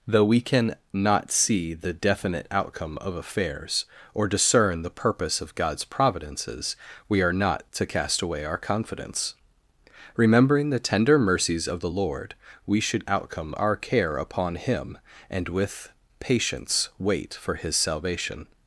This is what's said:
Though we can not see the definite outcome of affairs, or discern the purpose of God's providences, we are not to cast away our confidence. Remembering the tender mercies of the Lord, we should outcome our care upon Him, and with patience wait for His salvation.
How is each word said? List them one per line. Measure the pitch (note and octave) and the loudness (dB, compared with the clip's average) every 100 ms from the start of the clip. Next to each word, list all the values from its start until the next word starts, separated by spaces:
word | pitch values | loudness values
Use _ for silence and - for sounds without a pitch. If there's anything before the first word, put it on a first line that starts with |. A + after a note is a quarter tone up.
| - | 2
Though | G#2+ | 4
we | G#2 A#2+ | 6 4
can | - C3 A2+ - _ | 4 0 0 -4 _
not | G2 G#2 G2+ - | 0 4 2 2
see | - - G2+ E2 | 0 2 0 0
the | E2 F2+ | -4 -6
definite | E2 G2+ F#2+ G2 E2+ - | 0 0 0 -2 -4 -2
outcome | G2 - - D#2+ D#2 | -4 -4 -6 -8 -6
of | G2 | -8
affairs, | E2+ - - E2+ C#2+ - - - - - | -8 -6 -4 -4 -4 -4 -4 -4 -18 -10
or | A2 G#2 | -4 0
discern | G2+ - B2 G#2 E2 | 2 4 6 4 0
the | E2+ | -6
purpose | - A2+ - E2+ - | -2 -2 -2 -4 -4
of | - | -4
God's | - D#2+ D2 | -4 -2 -2
providences, | - - C3+ F2 D2+ C#2 - - - - - - _ | -6 0 0 0 -10 -10 -8 -8 -8 -10 -14 -20 _
we | G2+ | 2
are | F2+ | 2
not | F#2 G2 - - | 2 2 0 -6
to | - | -4
cast | F#2+ F2+ C#2+ - | -2 -2 -2 -2
away | F2 D2+ | -2 -4
our | D2+ E2+ | -4 -6
confidence. | - G#2 A2 - - - - - _ _ _ _ _ - - - | -2 -2 -2 -8 -8 -6 -8 -10 _ _ _ _ _ -20 -10 4
Remembering | A2+ A#2 C3 C#3+ D3 | 6 8 6 4 2
the | B2+ | -2
tender | - G2+ A2+ D3+ | 0 2 6 6
mercies | G2+ F2+ - E2 - | 6 2 0 -2 -2
of | F2+ | -4
the | F2 | -4
Lord, | F2+ F#2+ C2+ - - - - | -2 -2 -4 -10 -16 -20 -16
we | - G#2 | 0 0
should | - A2 - | 2 -2 0
outcome | G2 - - D#2 | -2 -2 -8 -6
our | - G#2 G2+ | -2 0 0
care | - B2+ E2+ C#2+ | 0 0 2 -2
upon | - - F2+ E2+ | -4 -2 -2 -2
Him, | - G2+ D#2 D#2 _ - - | -2 -2 -4 -14 _ -20 -8
and | F#2+ F2 | -6 -2
with | F2+ G2+ - - _ _ _ | -2 -2 -4 -16 _ _ _
patience | - B2 - - - - - _ | 0 2 2 -4 -2 -2 -2 _
wait | F#2+ F2+ - | -2 -2 -4
for | - - | -10 -6
His | D#2+ E2 D2+ | -4 -2 -2
salvation. | - D#2 F2+ E2+ - - C#2 _ | 0 -2 -4 -4 -6 -8 -14 _